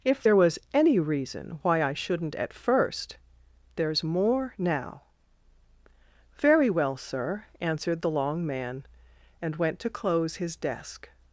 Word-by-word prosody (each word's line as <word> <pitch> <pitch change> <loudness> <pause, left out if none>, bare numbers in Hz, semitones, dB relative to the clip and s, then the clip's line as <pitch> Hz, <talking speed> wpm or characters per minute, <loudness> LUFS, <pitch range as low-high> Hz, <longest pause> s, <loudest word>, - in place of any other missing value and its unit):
"If 265 0 +1
there 215 -2 +7
was 170 -4 +5
any 295 - +6
reason 150 +1 -4
why 165 -3 +3
I 140 -2 +1
shouldn't 165 0 -3
at - - -4
first, - - 0 0.6
there's 155 -2 +1
more 220 +11 0
now." 165 -8 -3 1.3
"Very 295 -5 +6
well, 145 -7 0
sir," 160 - -6
answered 165 0 -2
the 170 - 0
long 150 +3 -1
man, 130 -1 -6 0.5
and 160 -2 -4
went 165 -2 -1
to 235 - -2
close 165 -7 -1
his 170 -3 -5
desk. - - -7
165 Hz, 140 wpm, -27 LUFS, 150-195 Hz, 1.3 s, there